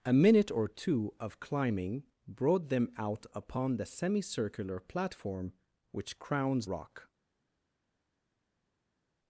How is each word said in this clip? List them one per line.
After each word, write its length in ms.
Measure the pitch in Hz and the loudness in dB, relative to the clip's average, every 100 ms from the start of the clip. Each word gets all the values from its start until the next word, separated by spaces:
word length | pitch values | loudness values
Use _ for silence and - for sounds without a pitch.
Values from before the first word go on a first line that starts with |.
A 100 | - | 4
minute 360 | 131 190 220 208 | 6 8 8 6
or 180 | 113 107 | 0 -2
two 460 | - - 131 104 - | -2 0 0 0 -6
of 200 | 110 - | -12 -10
climbing 640 | - 143 131 98 90 127 - _ - | -6 0 0 0 -2 -6 -10 _ -18
brought 420 | 101 131 185 147 | -2 2 2 2
them 220 | 131 117 - | 0 0 -2
out 300 | 107 104 - | -6 -6 -8
upon 440 | 104 - 131 131 120 | -12 -6 -4 -2 -2
the 80 | |
semicircular 920 | - - 175 208 180 - 104 - 95 92 | -4 -4 -2 -2 -2 -4 -4 -4 -6 -6
platform 760 | - 175 185 - 101 95 92 - _ _ _ | -6 -6 -6 -6 -6 -6 -6 -10 _ _ _
which 260 | 104 - - | -10 -10 -14
crowns 500 | - 143 135 135 | -4 0 2 0
rock. 440 | 101 87 76 - - _ _ _ _ _ _ _ _ _ _ _ _ _ _ _ _ _ _ _ _ _ | -2 -6 -8 -18 -20 _ _ _ _ _ _ _ _ _ _ _ _ _ _ _ _ _ _ _ _ _